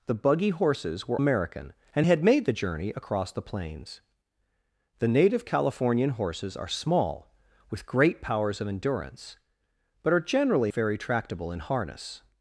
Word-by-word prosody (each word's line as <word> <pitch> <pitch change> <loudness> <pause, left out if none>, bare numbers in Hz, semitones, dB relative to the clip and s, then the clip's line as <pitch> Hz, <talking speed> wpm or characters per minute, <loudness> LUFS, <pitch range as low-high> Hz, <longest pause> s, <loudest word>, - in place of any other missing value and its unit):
The 125 - -1
buggy 145 - +3
horses 140 - -1
were 120 +3 -1
American, 140 -5 0 0.2
and 150 +2 +4
had 170 -2 +5
made 245 +6 +6
the - - +2
journey 100 -1 -4
across 95 -4 -5
the - - -6
plains. 80 -6 -10 1.0
The 115 - +1
native 195 - +4
Californian 125 0 +1
horses 95 -5 -5
are - - -9
small, - - -1 0.4
with - - -9
great 145 +7 +3
powers 105 -3 -2
of 105 - -4
endurance, 120 +7 -5 0.7
but 160 - +2
are 175 - +5
generally 200 - +2
very 110 -2 0
tractable 90 -9 -4
in 85 - -8
harness. 80 - -6
120 Hz, 150 wpm, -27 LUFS, 100-150 Hz, 1.0 s, made